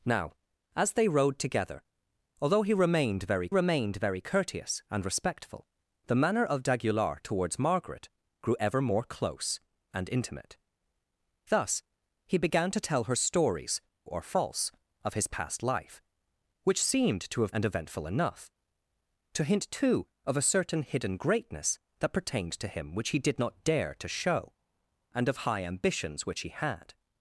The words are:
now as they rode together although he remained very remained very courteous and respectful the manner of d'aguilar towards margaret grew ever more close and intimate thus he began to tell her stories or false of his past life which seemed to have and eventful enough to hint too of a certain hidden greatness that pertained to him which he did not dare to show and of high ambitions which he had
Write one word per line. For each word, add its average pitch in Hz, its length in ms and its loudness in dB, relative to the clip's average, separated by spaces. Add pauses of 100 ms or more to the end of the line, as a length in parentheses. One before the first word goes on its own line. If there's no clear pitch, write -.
now 101 280 0 (420)
as 175 180 0
they 226 140 4
rode 139 300 4
together 92 460 -2 (580)
although 190 220 4
he 202 100 2
remained 160 500 4
very 92 260 0
remained 160 480 2
very 95 240 -2
courteous - 720 -2
and 101 140 -2
respectful - 640 -4 (400)
the 123 80 0
manner 185 300 2
of 139 180 -2
d'aguilar 107 600 2
towards 92 360 -2
margaret 156 500 -2 (320)
grew 110 180 2
ever 107 220 2
more 117 240 2
close - 560 -6 (320)
and 95 160 -4
intimate - 480 -4 (920)
thus - 340 0 (440)
he 185 120 2
began 170 320 2
to 202 100 0
tell 131 240 0
her 123 120 0
stories 101 640 0 (280)
or 85 120 -4
false - 520 -2 (320)
of 107 80 -2
his 107 140 -2
past - 360 -6
life 117 380 -4 (600)
which 190 200 2
seemed 208 480 2
to 120 120 0
have 104 120 0
and 110 100 0
eventful 82 440 -4
enough 117 440 -2 (840)
to 160 120 0
hint 196 260 0
too 247 360 2 (180)
of 131 100 0
a 139 120 2
certain 170 360 0
hidden 110 320 -2
greatness 135 640 -2 (200)
that - 140 -2
pertained 104 400 -2
to - 140 -8
him 78 280 -8
which 113 140 -2
he 151 100 0
did 135 200 0
not - 240 -2
dare 110 360 2
to - 80 -8
show - 460 -2 (640)
and 123 140 2
of 131 80 -2
high 104 260 -2
ambitions 90 600 -4
which 92 160 -4
he 82 80 -8
had - 460 -6 (260)